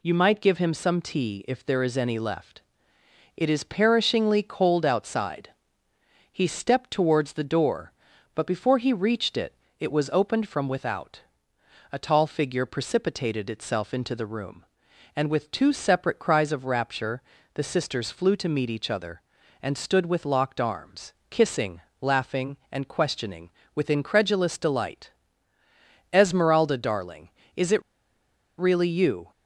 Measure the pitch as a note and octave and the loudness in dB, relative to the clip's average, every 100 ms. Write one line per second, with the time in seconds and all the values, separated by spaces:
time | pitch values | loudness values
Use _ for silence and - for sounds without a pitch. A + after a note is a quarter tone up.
0 | E3+ F3 F#3 G#3+ G3 F3 F3 D#3 F3+ F3 | 2 4 4 4 2 2 0 0 0 0
1 | - D#3 A#2 G2 A2 B2+ - C3 B2+ B2+ | -2 -4 -4 -6 -8 -8 -2 0 0 -2
2 | B2 A2+ A2 F#2+ - - _ _ _ _ | -2 -2 -4 -6 -12 -20 _ _ _ _
3 | _ _ _ - D#3 D3+ - - A3 A#3 | _ _ _ -4 0 0 -2 2 4 4
4 | - A3+ G#3+ G#3 G#3 - F3+ F3 D#3 A#2 | 2 2 2 2 -2 2 2 4 2 0
5 | - A#2+ G2 D2 - _ _ _ _ _ | -2 -4 -4 -8 -16 _ _ _ _ _
6 | _ _ _ - F#3 - - B3 _ - | _ _ _ -4 -2 -2 0 0 _ -2
7 | E3+ D3+ D3 - C#3+ E3 D3 D#2 E2 _ | 2 2 0 -6 -2 2 2 -2 -12 _
8 | _ _ _ - D#3+ F3+ B3+ C4 B3+ G#3+ | _ _ _ -6 -4 -2 2 2 2 0
9 | G3+ A#3+ - - F2 _ _ _ D#3 D3+ | 0 0 -2 -4 -8 _ _ _ -2 -2
10 | C3 E3 G3+ A3+ G#3 D3 C#3 C3 B2 G2 | 2 0 2 -2 -2 -4 -4 -4 -4 -6
11 | C2+ - _ _ _ _ _ - _ C#3+ | -10 -20 _ _ _ _ _ -20 _ -12
12 | - D3+ D#3 - C#3 B2 B2+ - - A#3 | 2 2 2 -2 -2 -2 -2 -4 -2 -2
13 | E3+ - A#2+ A2 G2+ A2 - A2+ G#2 B2+ | -2 -4 -4 -4 -6 -10 -4 -4 -2 -6
14 | B2 A#2 G#2+ A2 F#2+ E2+ _ _ _ _ | -4 -6 -6 -8 -10 -16 _ _ _ _
15 | - - D3+ D3+ - - C#4+ C#4 - F3+ | -10 -4 0 -2 -2 2 2 2 2 2
16 | E3+ - - D#3 D3+ C#3+ C3 A#2+ A2+ - | 2 -4 2 2 2 -2 -2 -2 -2 -4
17 | A2 B2 _ _ _ - - F#3 - B2+ | -6 -6 _ _ _ -8 -2 -4 -2 -6
18 | A2+ - F#3 G3+ F3 D3 A#2+ A2+ - G2+ | -6 0 0 0 0 -2 -2 -4 -4 -6
19 | F2 E2+ _ _ _ _ C3+ C#3 - F#3+ | -6 -14 _ _ _ _ -6 -6 2 0
20 | E3+ F3 D3 C3 C3+ - A#2 F2+ - - | 2 -4 0 0 0 -2 -2 -2 -12 -18
21 | - _ _ - A3 - G2+ F2 _ _ | -20 _ _ 2 2 2 -4 -8 _ _
22 | C3+ C3+ B2+ C3+ C3+ C#3+ _ C#3 C#3 - | 0 0 0 -6 -6 -10 _ -8 -6 -2
23 | D3+ - G#2 E2 E2+ _ _ - D3 D3 | -2 -2 -8 -10 -16 _ _ -6 -2 -2
24 | C3+ G#3 G#3 G3+ F3 - D#3+ C3 F#2+ - | 2 0 2 0 0 0 -2 -2 -4 -8
25 | - _ _ _ _ _ _ _ _ _ | -20 _ _ _ _ _ _ _ _ _
26 | _ F#3 G3 F3+ E3 D#3+ D#3 C3 A#2 G#2 | _ 4 4 4 4 4 4 0 0 -2
27 | F2+ D#2 D#2+ _ _ - F3 G#3+ - _ | -4 -14 -20 _ _ -4 0 0 -2 _
28 | _ _ _ _ _ - F#3 F3+ F3 E3+ | _ _ _ _ _ -2 2 2 2 4
29 | F3 F#2 E2+ _ | 2 2 -10 _